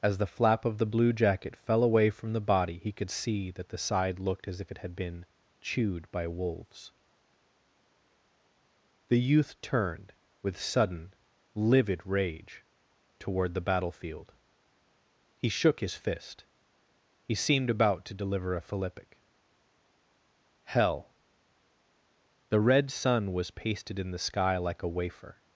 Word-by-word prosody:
As 100 -1 +3
the 105 0 0
flap 110 +6 +3
of 110 -2 -1
the 115 - +2
blue 120 +2 +4
jacket 105 -4 +2
fell 115 0 +2
away 110 -2 +6
from 110 +1 -6
the 115 - 0
body, 90 -4 +2
he 105 - -5
could 100 -2 -6
see 100 -5 -2
that 90 0 -11
the - - -8
side 95 -2 0
looked 95 0 -4
as 95 -2 -7
if - - -10
it - - -10
had 90 0 -10
been 85 -1 -7 0.4
chewed 95 -9 -2
by 85 -1 -4
wolves. 85 0 -7 2.2
The 120 - +6
youth 145 +4 +3
turned, - - -2 0.3
with 100 -2 -4
sudden, 90 -3 0 0.4
livid 105 -5 +3
rage, 95 -4 -3 0.6
toward 95 -2 -2
the 95 - -2
battlefield. 90 -3 -3 1.0
He - - 0
shook - - +3
his - - -2
fist. - - -6 0.8
He - - -2
seemed 135 -4 +3
about 105 -4 +3
to 105 - -10
deliver 95 -2 -2
a 85 - -5
philippic. 95 0 -7 1.4
"Hell" - - +1 1.3
The 105 - +5
red 130 +5 +6
sun 120 -7 +1
was 90 0 -3
pasted 105 -2 -5
in 95 -1 -4
the 90 -1 -4
sky 95 -1 +1
like 90 -1 -4
a - - -2
wafer. 90 +1 -7
95 Hz, 140 wpm, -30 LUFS, 90-110 Hz, 2.2 s, away